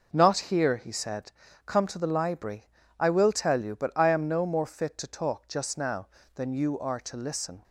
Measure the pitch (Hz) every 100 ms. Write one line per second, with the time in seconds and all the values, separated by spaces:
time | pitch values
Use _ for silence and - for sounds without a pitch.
0 | _ 151 180 190 - 180 156 120 - -
1 | 113 104 - _ - - - 202 196 180
2 | 165 160 170 170 107 104 _ _ _ _
3 | 165 175 208 208 170 131 104 104 131 -
4 | 165 160 151 165 180 165 151 - 156 -
5 | - - 156 113 _ 147 - - 135 101
6 | - _ _ - 127 131 147 143 135 123
7 | - 120 127 147 - 92 _